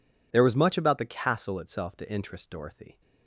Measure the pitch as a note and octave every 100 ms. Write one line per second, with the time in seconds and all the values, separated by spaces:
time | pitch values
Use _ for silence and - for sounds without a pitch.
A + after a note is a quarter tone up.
0 | _ _ _ A#2 B2+ A#2 F3 F3+ D#3 C#3
1 | - - B2+ A2+ - F#2+ D#2+ - F2+ -
2 | F#2+ G#2 G2 F#2+ - D#2+ D2 - - -
3 | _ _